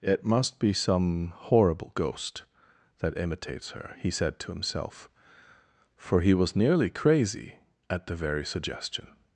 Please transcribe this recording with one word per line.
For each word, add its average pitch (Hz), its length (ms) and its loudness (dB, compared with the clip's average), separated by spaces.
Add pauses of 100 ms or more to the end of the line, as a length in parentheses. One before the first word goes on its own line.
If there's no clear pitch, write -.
"It 95 220 0
must 117 360 0
be 104 140 4
some 87 640 0
horrible 95 580 2
ghost - 500 -6 (560)
that 82 180 -2
imitates - 540 -6
her," - 280 -14
he - 100 -2
said 80 300 -2
to - 120 -10
himself; - 580 -8 (880)
for - 260 0
he 95 120 6
was 92 220 2
nearly 123 340 2
crazy 117 720 0 (300)
at 90 180 -4
the 87 80 -6
very 76 300 -4
suggestion. - 640 -10 (280)